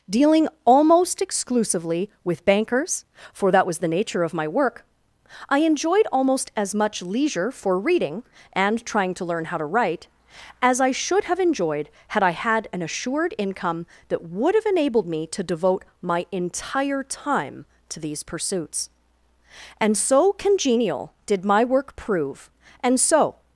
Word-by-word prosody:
Dealing 300 +8 +5 0.2
almost 335 +9 +6
exclusively 195 - -1
with 175 -3 -4
bankers, 220 - +1 0.3
for 195 -2 +1
that 190 -1 +5
was 170 -3 -3
the 175 0 -3
nature 180 +3 -1
of 165 - -4
my 155 -2 -3
work, 240 - -1 0.7
I 275 - +4
enjoyed 325 +7 +3
almost 265 0 +1
as 205 -1 -2
much 210 -1 -1
leisure 225 - -2
for 195 -8 -1
reading 340 - 0 0.3
and 205 +5 +1
trying 195 -6 -1
to 185 - -7
learn 170 -2 -4
how 170 +2 -5
to 155 - -5
write 235 +10 -1 0.5
as 250 +1 +4
I 260 -1 +3
should 360 +10 0
have 360 +2 -1
enjoyed 170 - 0 0.2
had 215 -1 0
I 180 - +5
had 225 +5 -1
an 175 - -7
assured 275 - -3
income 185 -4 -4 0.2
that - - -4
would 220 - -1
have 440 0 +3
enabled 290 - +2
me 160 -1 -5
to 200 +5 -6
devote 185 +1 -1 0.2
my 175 -1 -2
entire 270 +10 -3
time 275 +1 -4 0.2
to - - -9
these 155 -1 -7
pursuits. 165 - -4 0.9
And 215 -1 +2
so 275 - +5
congenial 360 - 0
did 200 -3 -1
my 205 +3 +4
work 265 +2 -1
prove, 155 -10 -4 0.3
and 255 -1 +3
so 290 +4 +5
215 Hz, 155 wpm, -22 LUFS, 180-275 Hz, 0.9 s, almost